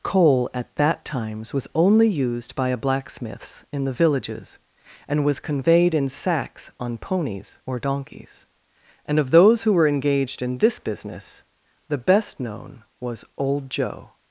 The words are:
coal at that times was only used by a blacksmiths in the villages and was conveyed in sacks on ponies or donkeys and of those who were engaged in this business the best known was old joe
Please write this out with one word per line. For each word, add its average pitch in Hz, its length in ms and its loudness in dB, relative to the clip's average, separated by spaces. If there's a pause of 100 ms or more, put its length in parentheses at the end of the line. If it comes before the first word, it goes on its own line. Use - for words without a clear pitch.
coal 143 500 4
at - 220 -6
that 151 300 0
times 110 480 -6
was 139 220 -4
only 208 320 6
used 127 480 -2
by 127 140 0
a 127 80 0
blacksmiths 131 920 -6
in 139 140 -2
the 135 80 -2
villages 135 640 -2 (480)
and 147 160 0
was 143 160 0
conveyed 165 540 2
in 139 160 0
sacks - 720 -4
on 120 180 -4
ponies 131 680 -6
or 127 140 -4
donkeys - 640 -6 (600)
and 147 140 2
of 127 120 0
those 202 320 8
who 220 100 4
were 165 140 4
engaged 139 540 0
in 127 160 -2
this 226 220 2
business - 640 -8 (480)
the 147 60 -2
best 190 420 0
known 104 460 -10 (160)
was 120 240 -6 (120)
old 139 320 -2
joe 107 420 -6 (200)